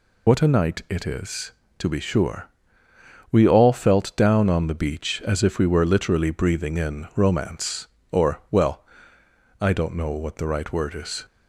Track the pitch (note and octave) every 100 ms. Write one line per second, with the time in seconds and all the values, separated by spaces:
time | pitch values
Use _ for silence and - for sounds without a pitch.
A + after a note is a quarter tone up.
0 | _ _ - B2 D#3 B2+ E2 - - F2
1 | - C2 - - - _ _ _ E2+ D2+
2 | - A#2 D2 - - _ _ _ _ _
3 | - - _ A2 G#2+ G2+ B2 B2 A2 G2
4 | - - G#2+ A2 G#2 F2 D#2+ D#2 D2+ D#2+
5 | - - - G2 G2+ - F2+ F2 E2+ F#2+
6 | - E2+ D#2+ D#2+ F2+ E2 D#2 E2 D#2 D2
7 | D2+ - G2 E2+ C2+ E2 - - - _
8 | _ F#2 D#2 C#2+ _ G#2 D2 - _ -
9 | - _ _ _ _ _ G2 F2 D#2+ E2+
10 | D#2 D2+ D#2 - D#2+ D2+ D2+ E2+ D2 D2+
11 | D2 - - _